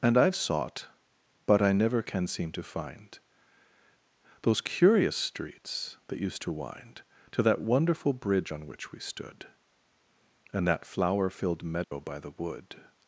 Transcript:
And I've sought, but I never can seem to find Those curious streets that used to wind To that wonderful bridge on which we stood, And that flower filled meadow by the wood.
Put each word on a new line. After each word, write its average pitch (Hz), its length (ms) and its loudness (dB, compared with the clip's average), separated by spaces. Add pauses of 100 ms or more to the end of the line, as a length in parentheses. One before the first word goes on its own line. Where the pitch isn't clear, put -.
And 120 140 4
I've 165 180 6
sought, - 520 -4 (580)
but 104 160 6
I 101 120 4
never 113 280 2
can 92 240 -2
seem 85 280 -6
to 85 100 -8
find 80 560 -10 (1200)
Those 110 180 4
curious 175 560 4
streets - 800 -10 (100)
that - 120 -8
used 92 220 -4
to 90 100 -4
wind - 520 -10 (300)
To 120 100 2
that 107 180 4
wonderful 143 520 2
bridge 98 380 0
on 76 180 -8
which - 260 -14
we - 80 -14
stood, - 460 -12 (1040)
And 95 140 0
that 82 180 0
flower 95 440 0
filled 85 360 -4
meadow 82 340 -4
by 73 220 -10
the 73 100 -12
wood. 82 460 -10 (320)